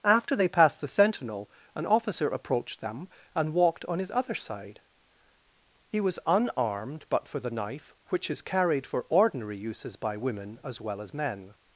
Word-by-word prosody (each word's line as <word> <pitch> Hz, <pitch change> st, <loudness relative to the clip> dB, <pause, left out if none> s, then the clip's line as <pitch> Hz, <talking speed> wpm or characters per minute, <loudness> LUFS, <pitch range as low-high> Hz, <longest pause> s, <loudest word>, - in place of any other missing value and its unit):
After 215 Hz, +2 st, +5 dB
they 195 Hz, -2 st, +4 dB
passed 165 Hz, -4 st, +6 dB
the 145 Hz, -, -3 dB
sentinel, 130 Hz, -, +2 dB, 0.3 s
an 155 Hz, -, -3 dB
officer 210 Hz, -8 st, +2 dB
approached 120 Hz, -, -3 dB
them 110 Hz, -, -7 dB, 0.3 s
and 155 Hz, -2 st, 0 dB
walked 175 Hz, -1 st, +4 dB
on 175 Hz, 0 st, -2 dB
his 190 Hz, -, -4 dB
other 250 Hz, +1 st, 0 dB
side. -, -, -8 dB, 1.1 s
He 215 Hz, -, -1 dB
was 190 Hz, -4 st, 0 dB
unarmed 130 Hz, -, +1 dB
but -, -, 0 dB
for 145 Hz, -, -5 dB
the 125 Hz, -2 st, -5 dB
knife 115 Hz, +5 st, -6 dB, 0.2 s
which 180 Hz, 0 st, -1 dB
is -, -, -5 dB
carried 175 Hz, -8 st, +1 dB
for -, -, -3 dB
ordinary 135 Hz, -, +3 dB
uses 110 Hz, +2 st, -7 dB
by 105 Hz, -1 st, -4 dB
women 110 Hz, -2 st, -5 dB
as 125 Hz, -4 st, -8 dB
well 105 Hz, -2 st, -6 dB
as 105 Hz, -, -12 dB
men. 110 Hz, -10 st, -4 dB
145 Hz, 175 wpm, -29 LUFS, 110-185 Hz, 1.1 s, passed